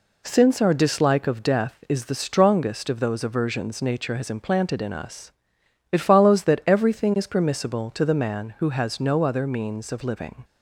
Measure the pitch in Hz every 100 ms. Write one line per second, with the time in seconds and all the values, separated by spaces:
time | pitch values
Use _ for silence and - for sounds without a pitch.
0 | _ _ - - 254 254 202 147 151 -
1 | 147 139 - 113 123 127 110 _ - 139
2 | - 135 - - 190 202 110 107 - 117
3 | 117 113 117 120 117 117 104 - 131 120
4 | - 120 123 110 - 185 185 - 104 82
5 | 98 - - _ _ _ _ _ _ 175
6 | - 196 202 202 - 147 - 202 226 220
7 | 208 202 190 190 160 139 127 113 113 -
8 | 151 156 117 104 110 - 156 135 117 -
9 | 135 147 156 127 139 120 107 107 107 123
10 | 123 110 78 - - _